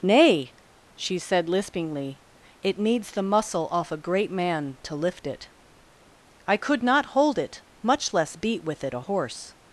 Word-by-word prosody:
"Nay," 185 - +7 0.4
she 185 -1 -2
said 175 0 +1
lispingly, 160 -7 -3 0.4
"it 195 0 -1
needs 220 0 +1
the 200 - -2
muscle 195 -4 +1
off 175 0 -1
a 160 - -4
great 180 +7 -1
man 165 -7 -2
to 155 - -8
lift 175 +5 -3
it. - - -9 1.0
I 200 - +5
could 290 +2 0
not 265 +3 +5
hold 285 +1 +3
it - - -4 0.2
much 260 +2 +2
less 165 -4 +1
beat 220 +7 -3
with 155 -3 -6
it 130 -2 -4
a 125 - -5
horse." 170 - -5
185 Hz, 165 wpm, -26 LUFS, 160-215 Hz, 1.0 s, Nay